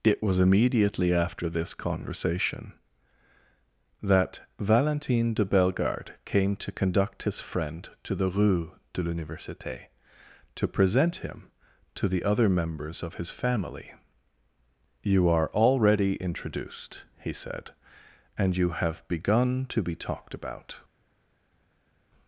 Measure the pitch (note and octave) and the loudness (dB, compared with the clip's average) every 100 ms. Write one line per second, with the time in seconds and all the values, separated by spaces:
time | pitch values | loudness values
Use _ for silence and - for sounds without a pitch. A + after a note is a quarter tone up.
0 | A2 G2+ G#2+ F#2 F#2 F#2+ B2 B2 G2+ - | 2 2 2 4 6 6 4 2 0 2
1 | F2+ F2 E2+ - E2 E2+ E2+ - F2+ F2 | 0 2 0 -4 -4 -4 -6 -6 -4 -4
2 | - E2 F#2 F2 - - - - _ _ | -4 -4 -2 -2 -4 -6 -14 -18 _ _
3 | _ _ _ _ _ _ _ _ _ _ | _ _ _ _ _ _ _ _ _ _
4 | G2 F#2+ F#2 - - - G#2 A2+ D3+ D3 | 4 4 4 -6 -18 -6 2 4 4 -2
5 | - A#2+ A#2 A2 G2 G2 F#2 F#2 D2 - | 0 0 2 0 2 4 2 0 -4 -4
6 | - - - G2+ G2 G2 - - F#2+ F#2+ | -10 -18 -2 0 2 -2 -6 -2 0 2
7 | G2 _ G#2+ - - F#2 D2+ D#2+ - - | 0 _ -4 -4 -6 -4 -4 -6 -14 -18
8 | - F#2 F#2+ F#2+ G#2 F2+ E2 - _ - | -6 -2 0 2 4 2 -2 -12 _ -4
9 | E2+ E2+ D#2 D#2 - E2+ - B1+ - _ | -2 -4 -6 -10 -10 -10 -10 -10 -14 _
10 | _ _ - - _ - G2 - F#2+ A2+ | _ _ -20 -20 _ -4 -4 2 2 4
11 | E3+ - - - - _ _ _ _ - | 2 -2 -10 -12 -20 _ _ _ _ -4
12 | G2 F2+ G2+ G#2+ A2 F2+ E2 D#2 D2+ E2 | -2 0 0 2 4 2 0 -6 -6 -6
13 | E2+ - E2+ - B2+ A#2+ D2+ C2+ - - | -6 -6 -8 -4 -4 -2 -4 -10 -14 -20
14 | _ _ _ _ _ _ _ _ _ _ | _ _ _ _ _ _ _ _ _ _
15 | G#2 G2 F2 E2 D#2+ G2 A#2 C3+ G#2 G#2 | 2 4 4 4 2 2 2 4 4 4
16 | G2 - F#2 E2 D#2 - - - - - | 0 0 -4 -6 -6 -8 -8 -12 -16 -18
17 | - _ - - - - - _ _ - | -20 _ -8 -6 -6 -10 -12 _ _ -20
18 | - _ _ - F#2+ F2+ F2 E2+ E2+ D#2 | -20 _ _ 0 0 2 0 0 -4 -4
19 | _ E2+ - A2 B2+ B2+ C3 - F2 E2 | _ -4 0 2 2 -2 -2 -2 -2 -6
20 | - D#2 - - C2+ A1 - - _ _ | -6 -8 -8 -10 -10 -10 -14 -18 _ _
21 | _ _ _ _ _ _ _ _ _ _ | _ _ _ _ _ _ _ _ _ _
22 | _ _ | _ _